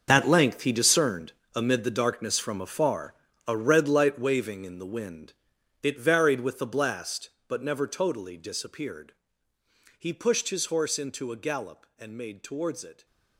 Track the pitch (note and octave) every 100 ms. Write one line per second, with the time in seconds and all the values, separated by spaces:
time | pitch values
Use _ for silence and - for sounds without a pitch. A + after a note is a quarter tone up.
0 | - C#3 B2+ F3 C3+ - C3+ A#2 A#2 E3+
1 | C#3 F2+ D#2+ _ _ A#2+ A#2+ B2+ A2+ A2+
2 | A#2+ - A2 - - G2 F#2 - D3+ F2+
3 | C#2+ _ _ _ - A2+ A2+ D#3 C#3+ D3
4 | C#3+ C3+ B2+ C3+ G#2+ G2 F#2+ F2+ F#2 A2+
5 | G2+ D#2+ D2+ _ _ _ _ _ C#3+ C3+
6 | C3 E3 D#3+ B2+ B2+ B2 B2 C3 C3+ F#2+
7 | E2+ - - _ _ - C#3 C#3 C#3 -
8 | F#3 A#2 F#2 F2 F#2+ - - - C#3 D#2
9 | D2+ _ _ _ _ _ _ _ _ _
10 | E3+ E3 A#3+ A3+ - F#3 - E3 D3+ -
11 | C#3 - B2+ A2+ D3+ C#3+ F#2+ D#2 _ _
12 | A2 A2+ A#2 G2+ - C#3+ E3+ A#2+ E2 -
13 | _ _ _